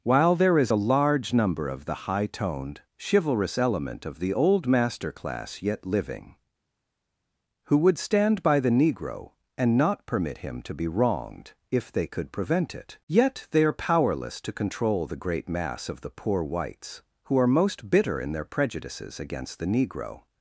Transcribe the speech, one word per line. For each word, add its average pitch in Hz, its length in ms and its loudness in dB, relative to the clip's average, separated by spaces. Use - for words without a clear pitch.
While 151 320 6
there 180 220 4
is 131 140 4
a 107 180 2
large 143 460 2
number 92 340 2
of 67 180 -6
the - 220 -6
high 101 200 0
toned, 73 540 -6
chivalrous 135 600 2
element 80 460 -2
of 71 160 -8
the 92 120 0
old 175 320 2
master 120 460 0
class 60 500 -8
yet 101 240 -2
living, 65 520 -4
who 143 100 4
would 165 220 4
stand 208 440 2
by 147 200 4
the 127 80 2
negro 117 640 0
and 120 200 4
not 170 280 2
permit 85 320 -2
him 62 240 -8
to - 120 -10
be 78 140 -2
wronged 80 640 -2
if 123 200 -2
they 85 160 -2
could - 240 -6
prevent 139 420 -2
it, - 320 -16
yet 240 460 0
they 156 140 4
are 156 200 -4
powerless 95 540 0
to - 140 -10
control 104 520 -2
the 71 140 -8
great - 300 -4
mass 82 400 -4
of 69 100 -10
the - 100 -12
poor 98 320 -2
whites 76 600 -8
who 135 120 0
are 127 100 4
most 147 420 2
bitter 107 320 0
in 69 100 -4
their 78 140 -4
prejudices 76 760 -6
against 69 400 -10
the 85 80 -4
negro. 85 540 -2